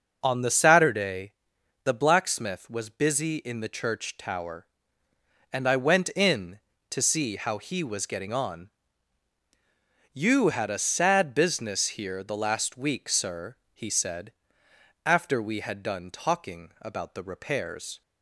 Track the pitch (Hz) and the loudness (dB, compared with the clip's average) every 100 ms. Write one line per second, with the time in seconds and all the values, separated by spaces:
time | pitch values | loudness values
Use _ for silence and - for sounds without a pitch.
0 | _ _ 135 123 123 - 156 170 160 107 | _ _ 0 0 0 6 8 10 8 2
1 | 98 92 98 _ _ _ _ _ - 117 | -2 -4 -10 _ _ _ _ _ -2 2
2 | 143 180 185 - 110 92 - 113 107 _ | 6 6 4 -4 -4 -6 -6 -8 -8 _
3 | 147 147 160 156 123 117 110 - 120 107 | 2 2 -2 -4 -6 -6 -6 -4 -4 -4
4 | - - - 92 85 85 _ _ _ _ | -6 -10 -6 -4 -6 -10 _ _ _ _
5 | _ _ _ _ _ 131 127 131 135 185 | _ _ _ _ _ -2 2 4 4 4
6 | 180 - 196 127 87 98 _ _ _ - | 2 2 2 2 -4 -16 _ _ _ -2
7 | - 160 131 95 117 107 - 180 143 101 | 0 0 -2 -4 -4 -6 -6 -6 -4 -6
8 | - 101 98 123 117 85 92 _ _ _ | -6 -6 -4 -4 -4 -8 -16 _ _ _
9 | _ _ _ _ _ _ _ _ _ _ | _ _ _ _ _ _ _ _ _ _
10 | _ 135 190 277 196 127 104 101 - - | _ -2 2 4 4 2 -2 -2 -2 2
11 | 175 196 160 127 175 - 113 98 - - | 4 4 2 2 2 0 -4 -4 -4 -4
12 | 98 92 101 107 107 110 - - 147 123 | -8 -8 -6 -4 -2 -2 -4 -4 -4 -4
13 | - - 101 85 92 - _ _ 107 - | -2 -2 -2 -8 -10 -14 _ _ -4 -2
14 | 92 87 107 _ _ _ _ _ _ _ | -4 -8 -12 _ _ _ _ _ _ _
15 | 151 165 - 127 107 107 113 101 98 95 | 2 2 2 -2 -2 -6 -6 -6 -6 -6
16 | 90 - - 170 - 85 80 _ 110 101 | -10 -6 -2 -2 -4 -14 -16 _ -10 -8
17 | 85 - 92 90 - 135 85 82 - - | -8 -10 -12 -12 -6 -4 -4 -10 -14 -16
18 | _ _ | _ _